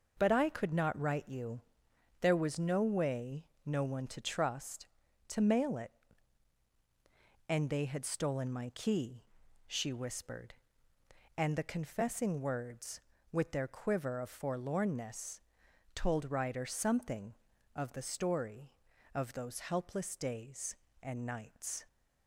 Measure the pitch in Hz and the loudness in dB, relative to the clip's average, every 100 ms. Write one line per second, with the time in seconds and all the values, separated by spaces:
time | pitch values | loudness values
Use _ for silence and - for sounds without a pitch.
0 | _ - 196 233 302 - 185 160 156 - | _ 2 6 6 4 2 2 4 2 2
1 | 147 143 - 135 117 120 _ _ _ _ | 0 0 -2 -6 -4 -6 _ _ _ _
2 | _ _ 180 175 156 156 170 185 220 196 | _ _ 4 6 4 2 2 4 4 4
3 | 151 123 123 143 - _ - 147 139 131 | 4 2 -4 -8 -10 _ -2 0 0 -2
4 | 131 - - - 147 127 - - - _ | -4 -6 -4 2 0 0 -10 -14 -16 _
5 | _ _ - - 208 226 285 143 117 _ | _ _ -6 2 6 6 4 -2 -6 _
6 | _ - _ _ _ _ _ _ _ _ | _ -20 _ _ _ _ _ _ _ _
7 | _ _ _ _ - 156 147 147 143 139 | _ _ _ _ 0 2 4 2 0 -2
8 | - - 151 135 127 123 123 - - 202 | -4 0 0 2 0 -2 -4 -2 2 2
9 | 120 120 _ - - - - - 147 123 | 0 -8 _ -20 -20 -20 -6 -4 -2 -2
10 | 123 - - 117 117 - _ _ _ _ | -4 -6 -8 -12 -12 -20 _ _ _ _
11 | _ - _ - 156 151 151 175 156 - | _ -20 _ 0 2 2 -2 -4 -4 -2
12 | 233 - 226 156 135 123 120 120 - - | -2 0 0 0 0 -2 -4 -10 -12 -12
13 | _ _ _ 165 160 139 131 - - 202 | _ _ _ 0 0 0 -2 -4 0 0
14 | 139 123 123 - 143 127 131 165 208 131 | 0 -4 -6 -6 -4 -2 0 2 2 0
15 | 113 - - - _ _ _ _ - - | -4 -8 -10 -12 _ _ _ _ -14 2
16 | - 156 143 135 131 123 127 - 214 240 | 4 4 2 0 0 -2 -4 0 2 2
17 | - 113 101 - _ _ _ - 135 135 | 0 -6 -6 -16 _ _ _ -6 -6 -6
18 | - - 180 170 113 107 143 _ _ _ | -8 0 2 2 0 -8 -18 _ _ _
19 | - 139 127 131 123 - - 175 - 196 | -6 -4 -4 -6 -8 -8 -2 -2 0 -6
20 | 185 - 139 113 120 135 - - _ _ | -6 -4 -4 -4 -8 -8 -8 -10 _ _
21 | 131 123 120 117 107 _ - - - _ | -6 -4 -4 -6 -8 _ -8 -8 -10 _
22 | _ _ | _ _